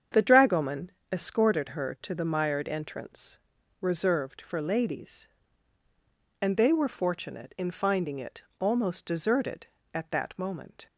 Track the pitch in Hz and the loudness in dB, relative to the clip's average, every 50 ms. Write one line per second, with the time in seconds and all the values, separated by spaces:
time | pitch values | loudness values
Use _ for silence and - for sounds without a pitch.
0 | _ _ - 220 214 - 254 262 269 262 185 165 147 135 143 143 170 180 _ _ | _ _ 4 4 6 8 8 8 8 8 4 0 0 -2 -4 -6 -10 -12 _ _
1 | _ _ 190 175 - - - 226 220 220 196 160 139 - 127 160 139 131 131 _ | _ _ -6 -6 -6 -4 0 2 4 4 4 0 -4 -4 -6 -6 -6 -6 -6 _
2 | - - 180 160 165 165 156 156 156 151 143 143 147 - 156 156 151 - - - | -10 -8 -4 -4 -2 -2 0 0 0 0 -2 -2 -2 -4 -4 -6 -6 -8 -10 -12
3 | - - - - - - - _ _ _ _ _ _ _ _ _ 190 185 180 160 | -12 -12 -16 -16 -16 -16 -18 _ _ _ _ _ _ _ _ _ -2 -2 -2 0
4 | - 190 175 156 135 135 - - - - - 160 147 160 202 240 247 185 139 - | 2 2 2 2 -2 -6 -12 -20 -12 -8 -6 -4 -2 0 0 0 0 -2 -4 -8
5 | - - - - - _ _ _ _ _ _ _ _ _ _ _ _ _ _ _ | -10 -12 -14 -14 -14 _ _ _ _ _ _ _ _ _ _ _ _ _ _ _
6 | _ _ _ _ _ _ _ _ 202 196 196 220 220 269 330 320 294 262 - - | _ _ _ _ _ _ _ _ -2 0 4 4 4 4 4 4 2 -2 0 0
7 | 180 180 175 - - 143 131 117 117 - - - 180 175 175 - - 196 196 190 | 0 0 0 -2 -8 -10 -10 -12 -12 -12 -8 -4 -4 -4 -2 0 0 2 2 2
8 | 175 147 139 139 123 - _ - _ _ _ _ 185 202 233 240 233 185 175 - | 0 -2 -4 -6 -8 -10 _ -16 _ _ _ _ 0 0 2 2 0 0 -2 -4
9 | - - 170 165 - 214 233 277 - 139 - - - _ _ _ _ _ - 165 | -4 -4 -4 -2 0 2 2 2 0 -2 -6 -8 -16 _ _ _ _ _ -8 -8
10 | 160 _ - 147 - - - - 180 190 190 147 - - _ - - _ _ | -6 _ -4 -4 -4 -4 -6 -6 -6 -6 -6 -8 -10 -14 _ -20 -20 _ _